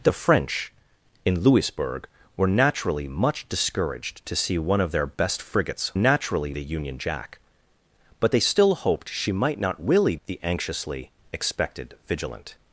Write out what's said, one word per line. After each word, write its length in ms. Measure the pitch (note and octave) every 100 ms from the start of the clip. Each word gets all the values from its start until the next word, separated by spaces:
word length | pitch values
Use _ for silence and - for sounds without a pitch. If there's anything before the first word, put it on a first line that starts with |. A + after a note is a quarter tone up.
The 80 | D#3+
French 600 | - - C#3+ C#2 - - _ _ _ _ _
in 160 | - F2+
Louisbourg 640 | A2 B2 - - C2+ C2 - _ _
were 120 | - F#2+
naturally 600 | G2+ C#3 - F#2+ D2 C#2+
much 400 | C#2 C#3+ - -
discouraged 760 | - - - D#2+ B1 - -
to 100 | -
see 220 | - - F2
one 240 | D#2+ G2+
of 100 | F2+
their 140 | D#2+
best 380 | D2 - E2+ -
frigates 480 | - G#2+ D#2+ - -
naturally 600 | F#2 A#2+ C#3 - E2+ D2
the 100 | C#2+
Union 340 | C#2+ D#2+ C#2+ C2
Jack. 420 | E2+ D2 - - _ _ _ _ _ _ _ _
But 140 | A2+
they 80 | A#2+
still 340 | - - G3+
hoped 360 | F3 - D#2+ -
she 240 | - -
might 260 | F#2+ C3+ -
not 160 | F#2 - F2+
really 300 | F#3+ F3 E2
the 140 | - F#2
anxiously 680 | E2+ F2 - - - C2+ - _ _
expected 600 | - - - D#2+ - A#1+ - -
Vigilant. 480 | E2 C#2+ A1 - - _